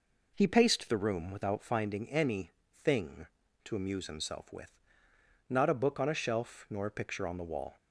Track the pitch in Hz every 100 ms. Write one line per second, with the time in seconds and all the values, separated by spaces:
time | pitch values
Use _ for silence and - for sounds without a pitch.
0 | _ _ _ - 196 240 233 - - 110
1 | 107 92 87 101 101 104 - 117 104 101
2 | 117 143 143 101 90 _ _ - - 131
3 | 78 73 78 _ _ _ - 110 95 95
4 | 87 78 - - - - - _ _ _
5 | _ _ _ _ _ 127 151 135 135 143
6 | 135 156 - 117 120 - - 104 104 -
7 | 104 - 92 90 85 73 65 - _